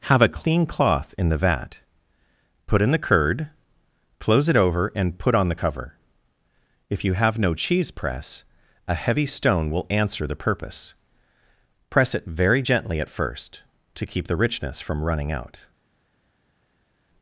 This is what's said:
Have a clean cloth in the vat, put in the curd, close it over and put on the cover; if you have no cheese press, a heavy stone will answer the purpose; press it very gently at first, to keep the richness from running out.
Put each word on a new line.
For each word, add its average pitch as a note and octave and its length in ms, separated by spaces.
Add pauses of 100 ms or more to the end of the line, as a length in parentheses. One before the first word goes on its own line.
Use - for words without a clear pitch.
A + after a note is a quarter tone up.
Have C3 160
a A2 80
clean E3+ 360
cloth F2+ 540
in F2 100
the D#2+ 80
vat, D#2 440 (840)
put G2+ 160
in G#2+ 80
the D#3 160
curd, F#2 440 (720)
close C3+ 300
it D3 80
over F#2 380
and F2+ 240
put A#2+ 160
on G2 120
the E2+ 80
cover; C#2+ 420 (960)
if G2+ 140
you F#2 120
have A2 220
no F#2+ 160
cheese F3 380
press, - 540 (420)
a F2 80
heavy B2+ 320
stone E2 440
will F2 200
answer G#2 340
the D2 120
purpose; - 580 (960)
press C3 240
it - 120
very F#2 360
gently G2 400
at C#2 80
first, - 540 (320)
to - 100
keep F2 220
the E2+ 100
richness E2 440
from D2+ 220
running D#2 300
out. - 340 (1600)